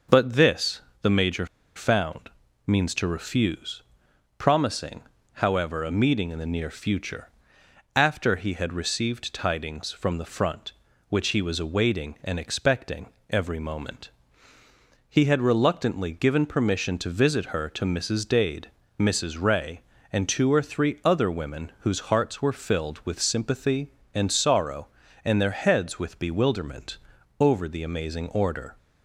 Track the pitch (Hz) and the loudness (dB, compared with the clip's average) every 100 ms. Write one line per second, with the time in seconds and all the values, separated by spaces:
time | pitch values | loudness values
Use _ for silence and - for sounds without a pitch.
0 | _ 131 123 117 151 - - - _ _ | _ 4 6 4 4 4 -6 -8 _ _
1 | 104 101 92 87 87 _ _ - - 110 | 2 4 2 -2 -8 _ _ -6 2 2
2 | 80 - - _ _ _ - 101 87 - | 0 -8 -18 _ _ _ 2 2 2 -2
3 | 92 82 - 127 104 78 - - _ _ | -2 -4 -2 0 0 -2 -10 -14 _ _
4 | _ _ _ _ - 156 127 - 76 - | _ _ _ _ 4 4 2 -4 -10 -14
5 | - _ _ - 101 95 82 80 80 92 | -20 _ _ -2 0 2 0 -4 -2 2
6 | 135 123 87 80 80 85 78 - - 95 | 2 2 -2 -4 -4 -4 -4 -6 -2 -2
7 | - - - _ _ _ _ _ _ 135 | -4 -12 -14 _ _ _ _ _ _ 2
8 | 151 - 127 90 101 87 85 87 82 - | 2 2 0 0 -2 -2 -4 -4 -4 -2
9 | 117 120 - - 95 82 78 78 - - | -2 -4 -10 -4 -2 -2 -6 -10 -12 -4
10 | 95 85 82 - 90 76 - _ _ _ | -2 -2 -6 -2 -2 -2 -14 _ _ _
11 | _ 101 - 110 87 82 80 95 117 92 | _ -2 0 -2 -2 -4 -2 2 2 0
12 | 76 - - 85 - - 135 127 - 78 | -6 -10 -6 -6 -4 0 0 0 -4 -10
13 | - _ _ 107 87 80 78 78 73 - | -10 _ _ -2 -2 -4 -6 -6 -10 -14
14 | - _ _ _ - - _ _ _ _ | -20 _ _ _ -20 -20 _ _ _ _
15 | _ - 143 143 123 117 139 175 123 92 | _ 2 4 4 4 4 4 2 -2 -2
16 | 90 80 131 147 147 147 113 95 - 87 | -6 2 2 4 2 2 2 2 0 -4
17 | 92 87 139 139 87 82 76 - 95 87 | -4 2 2 2 -4 -6 -6 -4 -2 -2
18 | - 110 104 120 95 76 - _ _ - | -2 -4 0 0 0 -4 -14 _ _ 0
19 | 104 - 87 80 101 101 73 87 _ _ | 0 0 -4 0 2 2 -2 -14 _ _
20 | _ 98 98 - 131 147 147 - 147 - | _ -2 -2 2 4 2 0 -2 -2 2
21 | 160 175 101 85 76 73 82 - 110 95 | 2 2 2 0 -6 -8 -10 -4 -2 -2
22 | - 113 - - 139 135 - 92 78 78 | 0 0 0 -2 -4 -4 -2 0 0 -8
23 | - 85 - 113 117 131 135 135 143 _ | -8 -4 -2 -2 -2 -2 0 -2 -6 _
24 | _ 104 98 - 151 117 78 71 - _ | _ -2 0 2 4 2 2 -8 -14 _
25 | _ - - 104 98 95 196 147 85 - | _ -8 0 2 2 0 2 2 0 -6
26 | 87 - 85 85 131 107 73 65 - - | -8 -4 -4 2 2 0 -6 -10 -14 -18
27 | - - _ _ 147 110 82 82 80 85 | -20 -20 _ _ 2 2 -2 -4 -4 -4
28 | 80 80 87 107 95 71 65 - _ _ | -4 -6 -4 0 0 -2 -10 -18 _ _